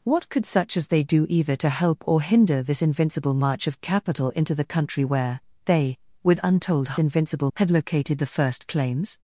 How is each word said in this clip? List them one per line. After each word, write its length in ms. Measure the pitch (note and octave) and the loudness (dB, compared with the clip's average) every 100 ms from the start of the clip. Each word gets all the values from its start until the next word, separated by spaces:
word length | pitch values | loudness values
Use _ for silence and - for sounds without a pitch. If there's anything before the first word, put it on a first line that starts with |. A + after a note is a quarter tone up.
What 260 | - E4 - | 0 -2 0
could 180 | C#4 - | -4 0
such 300 | F#3+ F3 F3+ | -2 0 -4
as 100 | D3 | 0
they 160 | D#3+ | 0
do 240 | D3 D#3+ D#3 | 2 2 2
either 260 | E3+ D3+ C#3 | 0 0 0
to 120 | D3+ | 0
help 340 | C3+ F3 D#3 - | 0 0 0 0
or 160 | D#3+ | 0
hinder 400 | D3+ A3+ G3+ C3+ | 4 4 4 2
this 180 | C3 C#3+ | 0 0
invincible 540 | D#3+ C#3+ D#3 - C#3 | 0 2 0 0 -2
march 320 | C3+ C#3 D#3+ - | 0 0 0 -4
of 140 | - | -6
capital 500 | - G3 - D3 C3 | -4 -2 -2 -2 -2
into 240 | - D#3 | 0 -2
the 100 | D3+ | -2
country 400 | D3 E3 D3 - | -2 -2 -2 -2
where 360 | C3+ C3+ B2+ B2+ - - | 0 0 -2 -6 -12 -8
they, 340 | - E3 C3+ B2+ - - | 0 2 0 -4 -16 -2
with 160 | F3+ E3+ | 0 2
untold 560 | F#3 F3+ - D#3 C3 - | 2 0 2 -2 -2 0
invincible, 540 | D#3 D#3+ D#3 D3 C#3 - | 0 0 -2 -2 -4 0
had 140 | F#3 | 2
located 480 | E3+ - D3+ C3+ C#3+ | 2 0 -4 -2 -2
the 80 | C#3+ | -2
first 420 | - C3+ - - | 0 -2 -2 -6
claims? 480 | D3+ B2+ B2+ G#3 - _ | -2 -2 -2 -4 -8 _